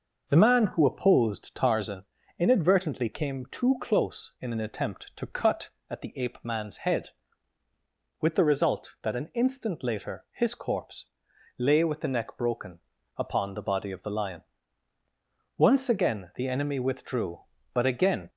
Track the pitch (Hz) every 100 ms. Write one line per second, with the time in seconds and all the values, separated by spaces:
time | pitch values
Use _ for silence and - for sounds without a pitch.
0 | _ _ _ 147 220 247 220 - 180 -
1 | 196 160 113 101 - - 127 110 101 95
2 | - _ _ - 180 247 156 190 160 -
3 | 117 - 143 135 127 - 247 262 - 175
4 | 101 - - _ 123 113 107 - 131 95
5 | - - 127 - 220 - - _ _ 135
6 | - - 123 - 117 113 107 - 180 165
7 | - _ _ _ _ _ _ _ _ _
8 | _ _ 160 - 156 143 156 104 - -
9 | 110 120 147 240 262 262 220 165 123 107
10 | - 92 _ - 233 - - 98 - -
11 | - _ _ _ _ - 127 151 165 147
12 | 139 127 113 - 120 117 92 90 _ _
13 | _ - - 113 101 98 101 95 98 92
14 | 107 104 101 87 _ _ _ _ _ _
15 | _ _ _ _ _ - 165 262 - 196
16 | 170 107 92 - 127 131 143 139 127 131
17 | - 123 95 85 _ _ _ 123 127 123
18 | 190 127 85